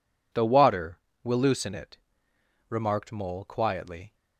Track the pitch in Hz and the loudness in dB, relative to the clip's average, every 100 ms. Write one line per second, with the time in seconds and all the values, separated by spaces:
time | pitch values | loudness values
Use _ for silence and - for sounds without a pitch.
0 | _ _ _ - 113 135 139 95 80 - | _ _ _ -2 4 6 6 4 -8 -14
1 | _ _ 120 123 131 127 101 95 - - | _ _ -4 0 2 0 -4 -10 -14 -20
2 | _ _ _ _ _ _ _ 113 110 104 | _ _ _ _ _ _ _ -4 -2 -2
3 | - 107 92 90 101 - 110 90 82 85 | -4 -10 -8 -8 -10 -4 -2 -2 -10 -16
4 | 101 _ _ | -18 _ _